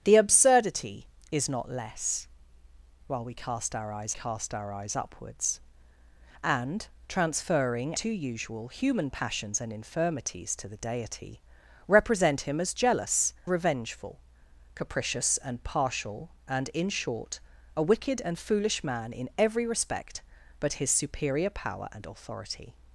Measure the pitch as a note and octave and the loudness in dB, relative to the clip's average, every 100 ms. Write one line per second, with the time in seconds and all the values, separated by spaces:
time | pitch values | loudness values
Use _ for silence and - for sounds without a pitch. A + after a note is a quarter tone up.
0 | - G#3+ G#3 - C4+ B3+ G#3+ - A2 G2 | 10 8 10 8 10 8 6 -4 -8 -10
1 | - - - D3+ C#3 B2+ - B2 A2 - | -16 -20 -4 -2 0 -4 -4 -8 -8 -6
2 | - - - - - - - - - - | -4 -4 -6 -20 -20 -20 -20 -20 -20 -20
3 | - C3 A#2 A#2+ - A#2 - A#2 G#2+ G#2 | -6 -6 -6 -8 -4 -4 -4 -4 -6 -6
4 | G#2+ - A#2+ A2 - A2 G2+ G2+ G#2 C3+ | -6 -4 -4 -4 -4 -6 -6 -6 -4 -6
5 | - - A2+ - - - - - - - | -6 -10 -14 -4 -4 -4 -10 -20 -20 -20
6 | - - - - E3 C3+ B2 G3+ - - | -20 -20 -20 -6 0 0 0 -6 -8 -18
7 | - G3 D#3+ D3 - D#3+ B2+ A#2+ C3+ E3+ | -6 0 0 0 2 2 4 0 -2 -4
8 | A3+ G#3+ C#3 A2+ - A2+ A#2 - C4 A#3 | -4 -2 -4 -6 -8 -8 -10 -2 0 2
9 | C#3+ - B2+ - G#2 G#2 A#2 G#2+ G#2+ E3 | -2 -2 -4 -4 -4 -6 -6 -8 -6 0
10 | E3+ D3 - F2+ - - G2 G#2 A#2 B2 | 0 0 -6 -8 -8 -8 -8 -8 -4 -4
11 | G#2+ - G2 A2 - - - - - G#3 | -6 -10 -14 -16 -20 -20 -20 -18 6 6
12 | G#3 G#3+ E3+ C#3 - D3 F#3 - B3 F#3 | 8 4 4 4 0 -2 -2 2 4 4
13 | G2 - - - - F3+ E3+ C3+ A2+ - | 2 0 0 -2 -2 2 2 0 -4 -10
14 | G2 - - - - - - - - C3+ | -12 -14 -20 -20 -20 -20 -20 -10 -4 -2
15 | - B2 - - C#3 A#2+ - D#3 C3 - | -2 -2 0 0 -2 -6 -2 2 2 0
16 | A2 G#2 D#3+ - - C3 C3+ D#3+ F#3+ - | -6 -10 -12 -16 -4 -2 -2 -2 -2 -2
17 | - A2+ - - - - - - D#3 A3+ | -2 -4 -6 -14 -16 -20 -8 0 4 4
18 | - C4 E3+ E3+ - G#3+ G#3 - D3+ A#2+ | 2 -2 -4 -6 0 0 2 -2 -4 -4
19 | A2+ A2+ B2+ - G#3+ A3+ A#3 A3+ - G#2+ | -6 -8 -8 2 2 2 -2 -2 -2 -4
20 | - - - - - - D3 - C3+ - | -6 -16 -16 -20 -20 -4 -4 -2 0 0
21 | C#3+ - D3 C#3 F#3+ - A2 F#2+ G2 G#2 | 0 -4 -2 0 -2 -4 -8 -6 -10 -10
22 | - G#2 - G#2+ G2+ - - - - | -12 -14 -12 -12 -10 -12 -14 -20 -20